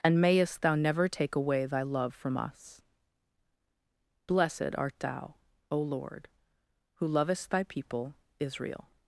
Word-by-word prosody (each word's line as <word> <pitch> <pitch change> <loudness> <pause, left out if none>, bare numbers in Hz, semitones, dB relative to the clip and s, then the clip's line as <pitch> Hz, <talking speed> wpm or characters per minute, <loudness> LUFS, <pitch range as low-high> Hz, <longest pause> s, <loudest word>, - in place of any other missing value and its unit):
And 165 +1 +7
mayest 180 0 +5
Thou 160 -1 +5
never 155 +4 +3
take 150 -6 -2
away 140 -2 +2
Thy 135 0 -1
love 130 -2 -2
from 130 -1 -3
us. - - -8 1.5
Blessed 170 -3 +2
art 140 0 -2
Thou. - - -6 0.4
O 150 0 +1
Lord, 145 -3 -6 0.7
who 165 - -1
lovest 155 +4 +1
Thy 185 0 +3
people 135 -5 -7 0.2
Israel." 140 -2 -6
150 Hz, 130 wpm, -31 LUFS, 135-170 Hz, 1.5 s, And